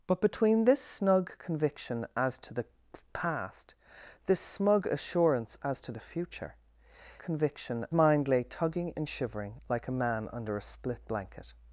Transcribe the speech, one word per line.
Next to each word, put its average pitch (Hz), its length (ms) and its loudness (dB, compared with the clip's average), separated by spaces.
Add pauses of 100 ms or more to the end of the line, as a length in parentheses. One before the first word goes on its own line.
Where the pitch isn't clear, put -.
But 185 140 2
between 220 440 4
this 269 160 6
snug 190 560 2
conviction 147 680 -2 (100)
as 127 240 2
to - 140 -8
the 104 120 -2 (480)
Past, 139 600 -6 (520)
this 185 160 4
smug 202 440 2
assurance 147 800 2
as 139 160 -2
to - 140 -8
the 113 60 -10
Future, - 560 -8 (600)
conviction 143 760 -2
mind 151 340 6
lay 127 160 2
tugging 170 540 -4
and 156 100 -4
shivering 110 600 -6
like 120 180 -2
a 127 60 -4
man 120 400 -2
under 107 240 -4
a 101 40 -4
split - 460 -8
blanket. 98 460 -8 (200)